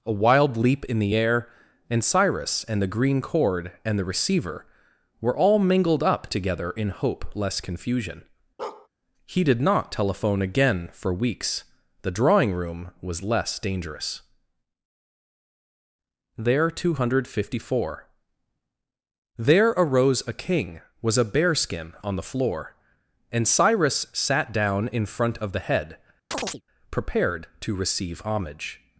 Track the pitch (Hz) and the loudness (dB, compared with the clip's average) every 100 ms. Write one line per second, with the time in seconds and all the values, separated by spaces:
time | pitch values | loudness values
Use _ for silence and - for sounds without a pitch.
0 | - 101 110 135 147 113 123 139 - 113 | -2 2 6 6 6 4 2 2 0 0
1 | 101 107 113 120 117 - _ _ _ 117 | 2 2 4 2 -2 -20 _ _ _ -2
2 | - 185 190 90 71 - - 104 98 101 | 2 2 2 0 -4 -6 -2 0 0 2
3 | 135 135 - 165 117 90 87 - 110 104 | 2 0 0 0 2 0 -6 -8 -2 -2
4 | 92 92 - 190 90 76 - _ _ _ | -2 -4 0 0 -2 -10 -16 _ _ _
5 | _ _ 113 127 185 214 185 185 175 151 | _ _ -4 2 4 4 4 4 4 2
6 | 160 156 - 107 90 87 87 110 104 - | 2 0 -2 -4 -2 -2 -4 -4 -4 -2
7 | 131 82 - 104 101 - - 87 - 123 | -2 -2 -6 -2 -4 -4 -8 -6 -2 -2
8 | 92 78 - _ _ - - - _ _ | -4 -12 -18 _ _ -14 -14 -14 _ _
9 | _ _ _ 185 160 117 170 185 - - | _ _ _ 0 2 2 2 0 -2 -2
10 | 101 95 107 98 95 113 135 95 85 - | -2 0 0 0 0 2 2 0 -6 -6
11 | 98 90 120 92 - - - _ _ _ | -4 0 -2 -2 -8 -8 -12 _ _ _
12 | 95 90 135 202 117 87 87 85 87 _ | -6 0 4 4 2 -2 -4 -8 -12 _
13 | 90 82 95 113 78 - - 95 85 76 | -8 -6 0 0 -2 -6 -4 -4 -6 -8
14 | - - _ _ _ _ _ _ _ _ | -10 -10 _ _ _ _ _ _ _ _
15 | _ _ _ _ _ _ _ _ _ _ | _ _ _ _ _ _ _ _ _ _
16 | _ _ _ - 110 135 165 165 175 156 | _ _ _ -2 2 2 2 0 -2 0
17 | 120 131 127 - - 113 - 127 82 73 | 2 2 0 -4 -2 -6 -2 -2 -2 -6
18 | - _ _ _ _ _ _ _ _ _ | -16 _ _ _ _ _ _ _ _ _
19 | _ _ _ - 113 175 226 180 160 131 | _ _ _ -2 4 6 6 4 4 4
20 | 135 127 - - - 175 87 82 _ _ | 4 2 -4 -8 -2 -2 -2 -10 _ _
21 | 113 110 113 135 175 156 - 85 82 - | 0 2 2 2 2 0 -2 -6 -8 -10
22 | 101 92 - 131 127 80 - _ _ _ | -4 -4 -4 -2 -2 -2 -8 _ _ _
23 | _ _ _ 117 113 - 185 226 147 - | _ _ _ -2 0 4 4 4 2 0
24 | - - - 139 147 110 104 98 113 120 | -6 -6 -2 0 0 0 2 2 0 -2
25 | 104 - 117 110 104 92 - 123 78 - | -4 -2 -2 -2 -6 -6 -2 -2 -4 -16
26 | _ _ _ - 214 - _ _ _ - | _ _ _ -8 -8 -10 _ _ _ -6
27 | - 226 131 85 - _ - 95 92 - | -2 0 0 -2 -12 _ -6 -4 -2 -4
28 | 87 82 - 107 82 73 - - _ | -6 -6 -4 -4 -4 -8 -14 -14 _